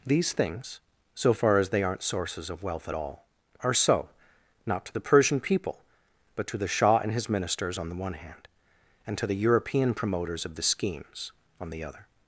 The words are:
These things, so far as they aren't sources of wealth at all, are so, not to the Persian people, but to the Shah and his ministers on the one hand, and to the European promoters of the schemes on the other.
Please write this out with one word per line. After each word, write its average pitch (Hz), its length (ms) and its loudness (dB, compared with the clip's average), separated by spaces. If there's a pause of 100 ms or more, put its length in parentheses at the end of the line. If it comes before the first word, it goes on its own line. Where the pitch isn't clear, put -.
These 151 280 2
things, 101 460 -4 (360)
so 123 180 4
far 107 240 4
as 95 120 4
they 101 140 2
aren't 92 200 -2
sources 87 460 -4
of 90 140 -8
wealth 87 240 -6
at 85 80 -4
all, 76 340 -8 (360)
are 127 100 2
so, - 360 4 (560)
not 95 200 -2
to - 80 -16
the 107 80 -4
Persian 139 380 6
people, - 460 -2 (500)
but 104 120 -4
to - 100 -6
the 98 100 -2
Shah 110 320 6
and 107 120 -2
his 110 180 -4
ministers 90 480 -2
on 82 120 -6
the 85 60 -8
one 92 180 -6
hand, 80 340 -16 (600)
and 107 100 -4
to 110 100 -4
the 98 80 0
European 117 580 0
promoters 87 520 -4
of 82 100 -10
the 80 80 -6
schemes - 680 -6 (280)
on 87 100 -10
the 80 140 -8
other. - 260 -14 (180)